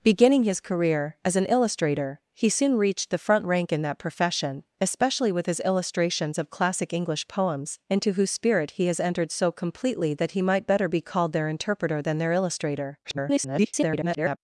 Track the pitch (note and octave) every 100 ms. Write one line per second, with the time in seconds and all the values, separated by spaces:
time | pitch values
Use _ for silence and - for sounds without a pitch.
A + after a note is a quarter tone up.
0 | A3+ F#3+ A#3+ C#4 A3 F#3 - F3 E3+ D#3
1 | D3 - F#3 F#3 F#3+ B3+ A3+ - D#3 D3
2 | C#3 C#3 _ - A3 - C#4 A#3+ G3+ F#3
3 | - F3+ - G#3 F3 F3+ F3 D3+ D3+ C#3+
4 | E3 - F3 - C#3+ C3+ _ _ F#3+ -
5 | C4 - A#3 F3 F3 E3 F#3 F#3 F3+ -
6 | F3 - D3+ D3+ D#3 - F3+ F#3 F3+ E3+
7 | E3+ D3+ - - F#3+ C#3+ C#3 - _ G3
8 | G#3+ F#3 G3 - A3+ G3+ D3 - F3+ E3
9 | F3 F3 D#3+ - F3+ - F3 - B3+ A3+
10 | D#3+ D3 E3 G3+ F#3 F#3+ - G3+ F3+ E3+
11 | - F#3+ E3+ D#3+ D#3 D#3 - G3+ E3 D3+
12 | D3+ D#3 E3 F3 F#3 - D#3 C#3+ C#3 C#3+
13 | - C#3 C#3 C#4+ C3+ C#3+ G#3 - D#3+ D#3+
14 | E3+ E3+ D#3 C#4+